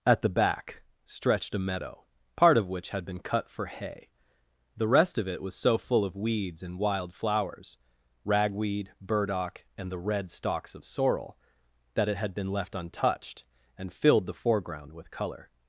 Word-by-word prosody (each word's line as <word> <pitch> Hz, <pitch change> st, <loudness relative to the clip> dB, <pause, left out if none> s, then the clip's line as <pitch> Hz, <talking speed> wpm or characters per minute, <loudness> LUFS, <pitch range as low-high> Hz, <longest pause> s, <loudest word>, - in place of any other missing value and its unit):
At -, -, +6 dB
the -, -, +4 dB
back -, -, +1 dB, 0.2 s
stretched -, -, 0 dB
a 105 Hz, -, 0 dB
meadow, 95 Hz, -1 st, -5 dB, 0.3 s
part 170 Hz, -2 st, +9 dB
of 105 Hz, -5 st, +3 dB
which 90 Hz, 0 st, -6 dB
had 100 Hz, -3 st, -4 dB
been 90 Hz, -1 st, -8 dB
cut -, -, -2 dB
for -, -, -5 dB
hay; -, -, -10 dB, 0.7 s
the 110 Hz, -, 0 dB
rest 160 Hz, +5 st, +6 dB
of 105 Hz, -4 st, -1 dB
it 90 Hz, -, -4 dB
was 95 Hz, -1 st, -5 dB
so 120 Hz, -2 st, +4 dB
full 110 Hz, -3 st, +2 dB
of 95 Hz, -, -7 dB
weeds 100 Hz, -5 st, -2 dB
and 90 Hz, 0 st, -8 dB
wild 95 Hz, -3 st, 0 dB
flowers, 105 Hz, 0 st, -2 dB, 0.5 s
ragweed, 105 Hz, -1 st, +1 dB
burdock 100 Hz, -3 st, -2 dB
and 95 Hz, -1 st, -7 dB
the 90 Hz, -, -4 dB
red 100 Hz, 0 st, -2 dB
stalks -, -, -3 dB
of -, -, -14 dB
sorrel, -, -, 0 dB, 0.6 s
that 105 Hz, -, +3 dB
it 105 Hz, -, 0 dB
had 100 Hz, -1 st, -3 dB
been 95 Hz, -1 st, -3 dB
left 100 Hz, -1 st, -3 dB
untouched, 85 Hz, -7 st, -2 dB, 0.3 s
and 95 Hz, -2 st, -8 dB
filled 110 Hz, -3 st, +5 dB
the 90 Hz, -3 st, -8 dB
foreground 85 Hz, -10 st, -1 dB
with 80 Hz, -, -15 dB
colour. -, -, -7 dB
100 Hz, 175 wpm, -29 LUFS, 90-105 Hz, 0.7 s, part